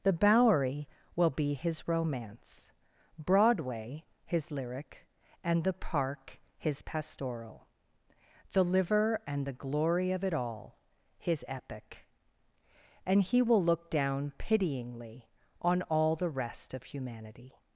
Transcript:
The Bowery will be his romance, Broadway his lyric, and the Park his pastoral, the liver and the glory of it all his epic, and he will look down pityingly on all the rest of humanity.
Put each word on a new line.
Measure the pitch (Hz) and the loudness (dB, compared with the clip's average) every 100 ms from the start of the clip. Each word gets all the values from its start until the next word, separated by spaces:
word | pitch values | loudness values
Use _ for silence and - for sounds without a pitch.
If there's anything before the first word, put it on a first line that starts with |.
The | 196 | 0
Bowery | 170 202 226 247 156 131 143 147 - _ | 4 4 6 6 4 2 -2 -8 -16 _
will | - 165 | 0 2
be | 143 143 | 2 0
his | 143 170 160 - | 0 -2 -2 -2
romance, | 165 160 135 110 110 - - - _ _ _ _ - | 0 0 -2 -6 -14 -18 -18 -20 _ _ _ _ -10
Broadway | 151 196 220 208 127 113 110 151 _ _ | 2 4 6 4 -2 -4 -6 -10 _ _
his | - 170 - | -2 -2 -2
lyric, | 143 123 127 - - _ _ _ _ | -6 -4 -8 -10 -18 _ _ _ _
and | 170 165 | 0 0
the | 170 | 0
Park | 180 - 156 135 143 - - _ _ | -2 -2 0 0 -4 -14 -20 _ _
his | 160 143 | -4 -2
pastoral, | - 156 - - 131 117 113 117 _ _ _ _ _ _ _ - - | -6 -6 -6 -6 -6 -6 -10 -16 _ _ _ _ _ _ _ -20 -2
the | 196 | 0
liver | 180 185 180 214 214 226 - | 2 2 2 2 2 -2 -2
and | 143 | -2
the | 139 | -2
glory | 131 135 147 160 175 185 | -4 -2 0 2 2 0
of | 185 | 0
it | 190 | 0
all | 151 120 107 101 _ _ _ _ _ | 0 -2 -6 -12 _ _ _ _ _
his | - 160 - | -2 -2 -2
epic, | 131 - 107 _ - _ _ _ _ _ _ _ _ _ _ | -10 -8 -14 _ -20 _ _ _ _ _ _ _ _ _ _
and | - 196 | 2 2
he | 185 247 | 4 2
will | 233 220 | 4 4
look | 170 170 - | 4 0 0
down | 151 139 139 143 - | 0 0 0 -4 -4
pityingly | - 220 180 135 120 120 117 113 _ _ _ _ | 0 2 2 -2 -6 -10 -12 -14 _ _ _ _
on | 175 180 | 0 0
all | - 156 156 | 0 2 2
the | 160 175 | 0 -2
rest | 135 117 - - | -2 -6 -6 -8
of | 131 | -10
humanity. | - 143 127 113 110 113 127 - _ | -8 -8 -6 -8 -12 -14 -18 -20 _